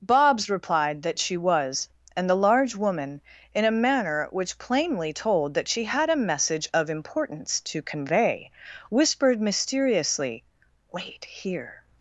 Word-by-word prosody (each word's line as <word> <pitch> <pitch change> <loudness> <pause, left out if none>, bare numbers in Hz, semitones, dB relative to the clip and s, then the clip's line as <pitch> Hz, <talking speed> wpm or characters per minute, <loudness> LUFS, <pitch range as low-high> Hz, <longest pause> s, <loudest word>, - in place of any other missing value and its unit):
Bobs 250 -2 +5
replied 155 -6 -1
that 165 -1 -3
she 180 - 0
was, 155 -7 0 0.3
and 180 +1 -1
the 185 +2 +3
large 235 +3 +4
woman, 150 -9 -3 0.3
in 210 +1 +2
a 225 +1 +2
manner 230 - +1
which 185 +1 -4
plainly 255 - -1
told 145 -5 0
that - - -1
she 230 - 0
had 295 +8 0
a 315 -6 +2
message 155 -2 0
of 165 -1 +2
importance 160 - -4
to 155 - -6
convey, 150 +10 0 0.4
whispered 260 -2 +3
mysteriously, 205 - 0 0.5
"Wait - - -10
here!" - - -9
190 Hz, 140 wpm, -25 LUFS, 155-245 Hz, 0.5 s, Bobs